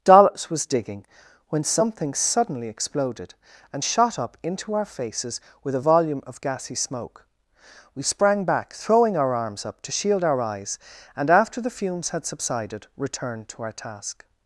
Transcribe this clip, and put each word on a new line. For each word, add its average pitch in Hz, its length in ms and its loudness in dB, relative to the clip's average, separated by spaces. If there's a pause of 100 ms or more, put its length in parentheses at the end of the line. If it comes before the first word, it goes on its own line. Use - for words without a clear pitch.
Dollops - 460 8
was 160 160 -4
digging, 104 400 -4 (440)
when 156 140 -2
something 214 520 -2
suddenly 143 520 0
exploded, 120 680 -6 (360)
and 143 140 -6
shot 233 340 0
up 120 280 -6
into 185 280 -6
our 208 120 -2
faces 120 560 -8 (240)
with 135 100 -2
a 131 60 0
volume 156 480 2
of - 140 -18
gassy 135 340 -6
smoke. - 500 -8 (680)
We 139 80 -8
sprang 202 420 2
back, 143 280 -2
throwing 226 440 2
our 135 160 2
arms 113 320 -4
up 107 160 -10
to - 100 -12
shield 202 320 0
our 147 160 2
eyes, 104 380 -6 (380)
and 143 160 0
after 220 320 4
the 240 80 -4
fumes 180 400 -6
had 170 160 -6
subsided 110 580 -6 (100)
returned 123 540 -8
to - 140 -12
our 110 100 -8
task. - 540 -14 (180)